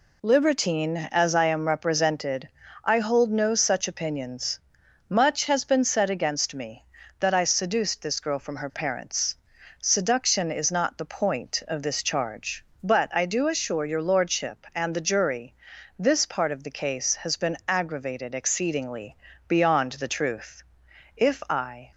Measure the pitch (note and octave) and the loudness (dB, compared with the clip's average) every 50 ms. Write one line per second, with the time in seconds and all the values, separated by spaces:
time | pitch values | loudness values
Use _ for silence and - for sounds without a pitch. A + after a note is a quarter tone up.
0 | _ _ _ _ - G#3+ A#3+ C#4+ C#4+ D#4 C#4+ - - F3+ E3 D#3 D#3 D#3+ E3 E3+ | _ _ _ _ 4 6 6 6 6 4 2 2 0 0 0 0 0 -2 -2 -4
1 | D#3+ - - E3+ F3 E3+ D#3+ E3 E3 D#3+ D#3+ D#3 D#3 D#3+ D#3 D3+ - E3+ D#3+ D3 | -4 0 2 4 4 4 4 4 4 4 4 2 2 0 0 0 0 0 2 4
2 | D#3+ D#3 D#3 D3+ - C#3 C3 C3 - - _ _ - - - - - - A3 A#3 | 2 2 2 0 -4 -4 -4 -6 -8 -12 _ _ -20 -20 -20 -6 0 2 2 2
3 | G#3+ G#3+ A#3+ A#3+ A#3+ A3 G#3+ G#3+ G#3+ G#3+ A3+ A3 - - F#3+ F#3 - F#3 F3+ - | 2 2 4 4 4 4 4 2 2 2 2 2 2 2 2 0 0 -6 -6 -6
4 | E3+ D#3 D3+ C#3 B2+ B2 B2+ B2 - - - - _ _ _ _ _ _ _ _ | -4 -4 -4 -4 -6 -8 -8 -8 -6 -6 -6 -8 _ _ _ _ _ _ _ _
5 | _ _ F#3 A3 C4 D4 D4 - - - C#4+ C4+ - - C4+ C4 B3+ - - A3+ | _ _ 2 4 4 4 2 0 0 0 0 0 2 2 2 2 4 2 2 2
6 | G3+ F#3+ G3 F3 F3 D3+ D3 D3 - - - C3+ B2 A2 A2 A2 _ _ _ - | 2 2 0 0 0 -2 0 -2 -4 -4 -4 -10 -10 -10 -12 -16 _ _ _ -20
7 | - - _ _ F#3+ F#3+ F#3 F#3 F3+ E3 - - F#3+ F3 G3+ A#3 G#3+ - - _ | -20 -20 _ _ 2 2 4 4 2 2 0 0 -2 0 0 0 0 -2 -4 _
8 | - D#3 C#3+ - - D3+ C#3+ C3+ - - C#3+ C3+ C#3+ C#3 _ - D#3 C#3 B2 - | -6 -6 -6 -4 -4 -4 -4 -4 -4 -8 -8 -8 -8 -8 _ -4 -4 -4 -4 -6
9 | - - - - - - - _ _ _ _ _ - - - _ - - - G#3 | -10 -8 -6 -4 -4 -4 -6 _ _ _ _ _ -20 -20 -18 _ -2 0 0 2
10 | F#3 G#3+ A#3+ C4 - - - G3+ F3 D#3+ D#3 D3 D#3 - F3 F3 E3+ - - - | 2 2 0 2 2 0 0 0 0 -2 -2 -2 -2 0 0 0 0 -2 -2 -6
11 | E3 _ - - G#3 G3 D3+ A#2+ - - - - - - D#3+ D3+ C#3 D3 C#3+ - | -10 _ -4 -2 0 0 0 -2 -4 -6 -8 -8 -4 -4 -6 -4 -2 -4 -4 -2
12 | - - - C#3+ B2 A2 G#2+ - - - - - _ _ _ _ - F#3+ A3+ F#3+ | -2 -2 0 0 -2 -2 -6 -10 -8 -8 -10 -10 _ _ _ _ 0 2 2 2
13 | D3 - - E3+ F3+ F3+ G3+ A#3+ C#4 D#4 E4 - - - F3+ D#3 D3+ D3+ D#3 D#3+ | 2 0 0 -2 0 0 0 0 0 0 0 -2 -2 -2 -2 -2 -2 -2 -2 -2
14 | D#3+ F3 F#3+ F#3 F3+ E3+ - - D3+ A#2+ A2 _ - - _ E3+ E3 E3+ D#3+ F3 | 0 2 2 2 2 2 -2 -4 -4 -8 -10 _ -20 -10 _ -4 -2 -2 -2 -2
15 | D#3+ F3 G3 G3+ F#3+ D3+ B2+ A#2+ A#2+ B2+ _ _ - - - - - - _ - | -2 0 2 2 2 0 -2 -4 -8 -14 _ _ -20 -20 -20 -20 -20 -20 _ 0
16 | F3+ B3+ D#4 D4+ - _ - - E3+ D3+ D3 C3+ C#3 D3 - - D3 C#3+ C3+ B2+ | 2 2 4 2 0 _ 0 -2 0 0 -2 -6 -8 -12 -8 -4 -4 -4 -4 -4
17 | - - - - - E3+ - - F3+ E3 E3+ - _ - F#3 F#3 F3 D#3+ D#3+ C#3 | -4 -4 -4 -4 -4 -6 -2 0 0 -2 -2 -2 _ 0 0 0 0 -2 -6 -6
18 | C3 C3+ C3 B2 C3 B2 B2+ C3 - - - - F3+ E3+ D3+ C#3+ C3 B2 B2 A#2 | -4 -6 -6 -6 -8 -6 -6 -4 -2 -2 -2 0 0 0 0 -2 -4 -4 -8 -10
19 | G#2 G#2 - _ - - - - _ _ E3+ E3+ E3+ E3 D#3+ C#3+ C3 B2+ - - | -10 -12 -16 _ -20 -20 -20 -20 _ _ 2 4 6 6 4 4 2 0 -4 -6
20 | C#3 C3 - - D#3 C3 A#2 G#2+ - - - - - _ _ _ _ _ - - | -6 -6 -2 -2 -2 -2 -2 -4 -10 -16 -20 -20 -20 _ _ _ _ _ -20 -20
21 | - - _ - A3+ C#4 C4+ - - - D#3+ C3+ B2+ B2 B2 B2 B2+ - _ | -20 -20 _ 2 2 2 2 -2 -4 -4 -2 -2 -2 -6 -10 -14 -16 -20 _